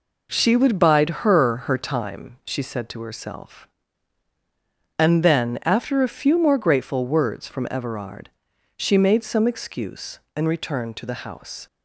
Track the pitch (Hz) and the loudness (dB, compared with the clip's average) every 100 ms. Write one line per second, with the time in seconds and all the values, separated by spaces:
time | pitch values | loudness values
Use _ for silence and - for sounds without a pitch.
0 | _ _ _ - 233 240 262 190 165 151 | _ _ _ 0 2 4 4 4 4 6
1 | 151 160 220 180 123 123 - 131 - 127 | 2 0 2 4 4 0 -4 -4 -2 -4
2 | 104 95 - 120 - - 131 131 113 113 | -4 -10 -16 -18 -8 -8 -6 -6 -8 -10
3 | 113 - - 95 - - - _ _ _ | -10 -10 -10 -12 -14 -20 -20 _ _ _
4 | _ _ _ _ _ _ _ _ _ - | _ _ _ _ _ _ _ _ _ 0
5 | 160 170 165 139 120 120 - 208 - 269 | 4 6 6 4 2 -2 0 0 0 0
6 | 254 - 277 339 320 277 180 139 - 131 | 0 0 2 4 2 2 2 0 0 -4
7 | 123 156 123 104 - - 123 127 120 110 | 0 0 0 -4 -10 -8 -4 -4 -6 -8
8 | 98 - - _ _ _ _ - - 196 | -10 -14 -18 _ _ _ _ -10 2 4
9 | 190 220 - 226 226 233 - - 101 - | 4 2 0 0 0 -2 -10 -8 -8 -8
10 | - - _ - 160 165 - 139 117 110 | -16 -18 _ -4 -2 -2 -4 -4 -4 -8
11 | 110 120 113 90 - - - _ | -8 -8 -10 -12 -14 -16 -18 _